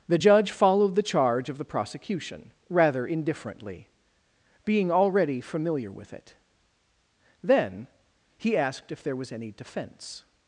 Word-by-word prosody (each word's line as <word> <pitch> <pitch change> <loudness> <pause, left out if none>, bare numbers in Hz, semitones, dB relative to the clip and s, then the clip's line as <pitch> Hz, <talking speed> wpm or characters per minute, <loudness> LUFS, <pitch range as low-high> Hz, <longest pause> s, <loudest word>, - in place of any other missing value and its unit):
The 170 - +4
judge 205 +3 +6
followed 200 -1 +4
the 210 - +4
charge 130 - +1
of 145 -2 -8
the 150 - -8
prosecution 105 0 -7 0.2
rather 150 -8 +3
indifferently, 160 -1 -7 0.8
being 210 -5 +1
already 180 -7 +3
familiar 155 - -4
with - - -18
it. - - -18 1.1
Then - - +1 0.5
he 225 0 0
asked 135 +3 -3
if 155 - -11
there 145 -4 -4
was 130 -2 -9
any 115 -1 -10
defense. - - -12
160 Hz, 130 wpm, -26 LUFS, 130-195 Hz, 1.1 s, judge